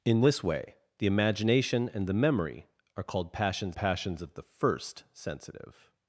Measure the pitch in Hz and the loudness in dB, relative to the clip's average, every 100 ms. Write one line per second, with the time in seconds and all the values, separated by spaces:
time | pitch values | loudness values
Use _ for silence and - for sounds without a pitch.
0 | 120 113 135 139 92 73 - - _ _ | 4 6 6 4 -2 -2 -6 -16 _ _
1 | 104 101 107 101 110 127 123 120 120 107 | 2 4 2 2 4 4 2 0 -2 -2
2 | 95 101 147 123 78 60 - _ _ - | 0 2 2 2 -2 -8 -18 _ _ -10
3 | - 98 85 - 101 - 98 - 101 90 | -4 -4 -4 0 0 0 -6 -2 0 0
4 | 98 85 82 - - _ 135 73 - - | -4 -6 -10 -14 -20 _ 0 0 -6 -16
5 | _ - - 73 - - - - _ _ | _ -12 -10 -10 -12 -16 -18 -20 _ _